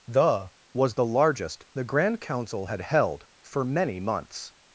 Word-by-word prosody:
The 105 -6 +4 0.2
was 130 -3 +2
the 125 - +2
largest 135 +5 +2
the 130 - -3
Grand 150 - +2
Council 115 -6 -5
had - - -5
held - - +1 0.2
for 140 -2 -3
many 130 - 0
months. 105 +4 -5
125 Hz, 150 wpm, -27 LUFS, 110-140 Hz, 0.2 s, The